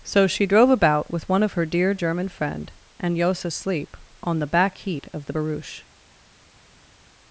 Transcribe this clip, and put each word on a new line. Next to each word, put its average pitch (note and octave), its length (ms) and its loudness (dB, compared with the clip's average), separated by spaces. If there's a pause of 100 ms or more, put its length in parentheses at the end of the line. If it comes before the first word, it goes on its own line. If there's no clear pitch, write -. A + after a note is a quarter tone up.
So G3 240 2
she G3 180 0
drove G#3 240 6
about D#3+ 420 2
with - 180 -6
one F#3+ 140 4
of G#3 100 -2
her E3+ 120 0
dear F3 280 0
German F3+ 360 -2
friend, D3 420 -6 (280)
and F3 180 -2
Jos F3 280 0
asleep E3+ 520 -6 (260)
on E3 160 -2
the D3+ 80 -2
back F3+ 320 0
heat E3+ 340 -6
of D3 120 -8
the - 80 -8
barouche. D3+ 520 -6 (1500)